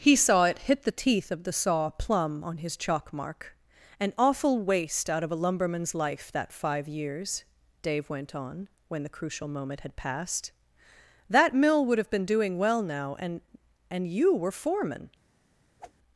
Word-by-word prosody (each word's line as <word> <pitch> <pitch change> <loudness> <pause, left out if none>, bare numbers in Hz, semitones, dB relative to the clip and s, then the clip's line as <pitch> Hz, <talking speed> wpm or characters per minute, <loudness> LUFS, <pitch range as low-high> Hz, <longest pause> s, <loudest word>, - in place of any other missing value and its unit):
He 290 -1 +9
saw 200 -8 +8
it 175 - +2
hit 275 +1 +1
the 225 - 0
teeth 220 -5 +1
of 175 -2 -5
the 180 0 -4
saw 160 -5 +2
plumb 155 -8 -1
on 165 0 -8
his 170 +1 -6
chalk 160 -4 -2
mark. 150 +2 -10 0.4
"An 200 -1 -1
awful 270 +2 +4
waste 190 -6 0
out 160 +1 0
of 165 - -7
a - - 0
lumberman's 175 -1 -1
life, 155 -3 -4
that - - -5
five 145 -2 -3
years," 150 +5 -5 0.4
Dave 150 -1 -2
went 140 -2 -8
on, 150 +8 -9 0.2
when 160 -5 -6
the 150 - -10
crucial 150 -2 -7
moment 140 -1 -7
had 145 - -13
passed. 140 - -4 0.8
"That 290 - +7
mill 295 +2 +6
would 240 -1 +3
have 220 - 0
been 205 -3 0
doing 205 -2 +1
well 225 +4 +3
now, 140 -6 -5
and 170 -2 -6 0.5
and 180 +1 -4
you 285 - +4
were 190 - -1
foreman." 345 - -3
175 Hz, 175 wpm, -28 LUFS, 150-215 Hz, 0.8 s, He